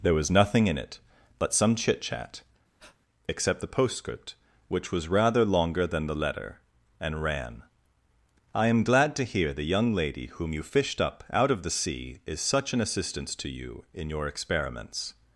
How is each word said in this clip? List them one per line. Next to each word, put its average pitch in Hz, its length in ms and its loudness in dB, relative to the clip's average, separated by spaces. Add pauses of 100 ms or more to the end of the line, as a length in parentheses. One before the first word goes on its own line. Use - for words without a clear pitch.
There 87 120 6
was 78 160 0
nothing 101 360 6
in 78 100 0
it - 220 -10 (380)
but - 180 0
some 113 200 4
chit - 260 0
chat, - 400 -10 (880)
except - 340 0
the 101 60 -6
postscript, - 680 -4 (320)
which 90 240 -2
was 80 180 -2
rather 113 360 6
longer 87 420 2
than 78 200 -2
the 76 80 -2
letter, 73 460 -4 (400)
and 78 220 -4
ran: 64 400 -4 (920)
"I 110 140 2
am 117 160 4
glad 131 340 4
to 131 80 -2
hear 87 260 0
the 71 120 -6
young 104 320 2
lady 71 320 -2
whom 80 260 -6
you 76 80 -4
fished - 400 -2
up 78 300 -2
out 131 200 2
of 98 120 -2
the 85 80 -4
sea 64 560 -6
is 80 120 -6
such 139 360 -2
an 120 80 2
assistance - 540 -4
to - 120 -8
you 64 460 -12
in 78 160 -6
your 76 160 -4
experiments. 67 880 -6 (220)